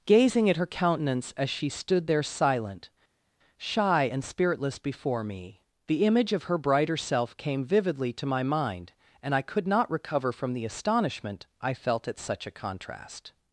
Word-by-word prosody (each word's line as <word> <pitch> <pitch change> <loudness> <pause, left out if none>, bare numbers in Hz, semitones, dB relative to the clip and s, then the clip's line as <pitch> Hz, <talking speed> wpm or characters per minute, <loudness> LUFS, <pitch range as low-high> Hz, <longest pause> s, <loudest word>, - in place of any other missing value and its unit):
Gazing 225 0 +7
at 180 - +4
her 180 +1 0
countenance 155 -8 0
as 135 - 0
she 145 +4 -2
stood 180 +3 0
there 155 -2 +3
silent, 110 -10 -1 0.7
shy, 185 -9 +3
and 135 +2 -4
spiritless 165 -7 -1
before 135 -3 -3
me, 95 -2 -11 0.2
the 155 +6 +3
image 220 0 +4
of 200 - 0
her 175 -1 0
brighter 150 +2 +3
self 120 -5 -1
came 135 -3 -3
vividly 150 - +1
to 145 - -7
my 130 -1 0
mind 130 - -2 0.3
and 140 0 -2
I 135 - +3
could 205 +6 -3
not 220 +4 +3
recover 145 -5 -1
from 125 +1 -5
the 120 -2 -4
astonishment 155 - -2 0.2
I 130 - 0
felt 115 -2 -2
at - - -5
such - - -6
a - - -10
contrast. 95 -2 -10
140 Hz, 175 wpm, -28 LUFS, 125-175 Hz, 0.7 s, Gazing